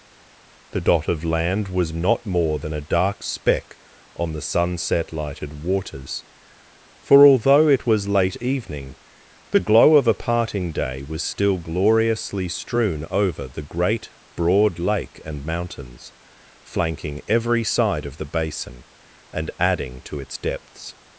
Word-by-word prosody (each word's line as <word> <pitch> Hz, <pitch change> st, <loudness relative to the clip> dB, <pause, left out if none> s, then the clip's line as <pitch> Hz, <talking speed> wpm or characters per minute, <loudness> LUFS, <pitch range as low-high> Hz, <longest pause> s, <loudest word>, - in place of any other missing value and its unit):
The -, -, -2 dB
dot -, -, +2 dB
of 80 Hz, -1 st, -1 dB
land 85 Hz, +5 st, 0 dB
was 90 Hz, -3 st, -1 dB
not 95 Hz, +9 st, 0 dB
more 85 Hz, -6 st, 0 dB
than 75 Hz, +2 st, -6 dB
a 75 Hz, -, -3 dB
dark 85 Hz, +6 st, 0 dB
speck -, -, -1 dB, 0.4 s
on 85 Hz, -1 st, -3 dB
the 75 Hz, -2 st, -6 dB
sunset 85 Hz, -1 st, -1 dB
lighted 75 Hz, -1 st, -6 dB
waters, 80 Hz, -3 st, -4 dB, 0.8 s
for 140 Hz, +1 st, +9 dB
although 140 Hz, +3 st, +6 dB
it 135 Hz, -3 st, +3 dB
was 105 Hz, -3 st, +2 dB
late 95 Hz, 0 st, +2 dB
evening, 115 Hz, -, -5 dB, 0.5 s
the -, -, +4 dB
glow 115 Hz, -, +6 dB
of 140 Hz, -4 st, +5 dB
a 115 Hz, -, +5 dB
parting 110 Hz, -6 st, -1 dB
day 65 Hz, -2 st, -4 dB
was 80 Hz, +4 st, -5 dB
still 100 Hz, -2 st, 0 dB
gloriously 100 Hz, +3 st, +1 dB
strewn 90 Hz, -3 st, -2 dB
over 95 Hz, -8 st, -1 dB
the 75 Hz, +4 st, -9 dB
great, 90 Hz, +9 st, -2 dB, 0.3 s
broad 90 Hz, +2 st, +3 dB
lake 100 Hz, +5 st, -2 dB
and 75 Hz, -3 st, -8 dB
mountains, 80 Hz, -7 st, -7 dB, 0.5 s
flanking 80 Hz, -3 st, -4 dB
every 115 Hz, +1 st, +1 dB
side 100 Hz, -9 st, +1 dB
of 70 Hz, +1 st, -10 dB
the 75 Hz, -, -6 dB
basin 80 Hz, -5 st, -5 dB, 0.5 s
and -, -, -4 dB
adding 65 Hz, -1 st, -1 dB
to 75 Hz, -, -8 dB
its 70 Hz, -, -8 dB
depths. -, -, -7 dB
90 Hz, 140 wpm, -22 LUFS, 75-105 Hz, 0.8 s, for